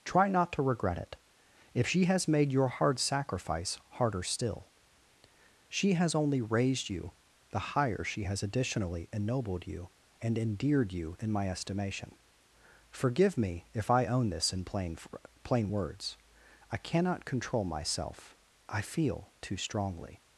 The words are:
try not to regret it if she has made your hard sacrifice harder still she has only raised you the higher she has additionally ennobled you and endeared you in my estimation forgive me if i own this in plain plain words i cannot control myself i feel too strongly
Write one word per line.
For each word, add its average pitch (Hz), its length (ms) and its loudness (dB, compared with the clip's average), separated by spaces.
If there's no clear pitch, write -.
try 190 240 4
not 180 260 2
to - 80 -2
regret 110 360 0
it - 200 -10
if 120 140 2
she 180 180 4
has 185 220 2
made 147 260 4
your 131 140 6
hard 135 320 2
sacrifice 90 800 -2
harder 98 320 0
still - 460 -4
she 196 240 2
has 165 220 2
only 143 260 4
raised 120 480 2
you 85 240 -4
the - 220 -4
higher 135 300 2
she - 200 -4
has 98 200 -2
additionally 101 720 -2
ennobled 107 540 -2
you 92 220 -8
and 113 180 0
endeared 113 540 2
you 85 260 -6
in 110 140 -2
my 101 160 2
estimation 98 680 -4
forgive 175 460 2
me 87 360 -2
if 113 180 -2
i 123 160 6
own 120 220 2
this 80 240 0
in 92 120 -4
plain 87 320 -4
plain 110 300 0
words 95 480 -4
i 107 80 -4
cannot 175 480 -2
control 117 380 -2
myself - 720 -6
i 104 140 -2
feel 123 500 -2
too 95 160 -6
strongly - 680 -6